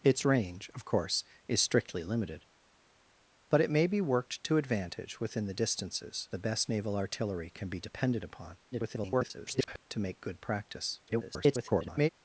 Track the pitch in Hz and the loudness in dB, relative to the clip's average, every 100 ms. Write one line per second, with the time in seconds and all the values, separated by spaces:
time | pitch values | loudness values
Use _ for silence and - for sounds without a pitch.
0 | 139 131 139 135 92 90 - 123 - 101 | 6 6 4 4 2 -6 -12 -12 0 0
1 | 80 - - - - 117 - 127 - 92 | 2 -4 -6 -18 -2 0 4 2 2 -6
2 | 82 113 87 76 _ _ _ _ _ _ | -2 -2 -2 -6 _ _ _ _ _ _
3 | _ _ _ _ _ 147 180 151 175 208 | _ _ _ _ _ 4 4 4 4 2
4 | 170 123 - - - 156 135 110 90 - | 2 2 0 -8 2 2 4 -2 -2 -8
5 | - - 113 110 101 95 113 - 92 - | -10 -6 -4 -2 -4 0 -2 -2 -6 -8
6 | - - - 92 92 - - 110 104 101 | -8 -10 -8 -4 -2 -2 0 0 0 -2
7 | 98 - 104 90 82 - 95 90 - - | -2 -2 -2 -2 -6 -8 -6 -6 -8 -2
8 | 127 117 87 - 85 85 _ 123 113 113 | 0 0 -4 -12 -14 -16 _ -4 -4 -2
9 | 98 127 123 - - - - - _ 117 | 0 0 0 -6 -4 -4 -4 -10 _ -2
10 | 95 - 104 87 - 104 - - - - | -2 -4 -8 -8 -4 -4 -4 -8 -8 -10
11 | _ 113 - - 147 123 - 95 80 - | _ -2 -2 2 4 4 2 2 2 2
12 | 147 _ | 2 _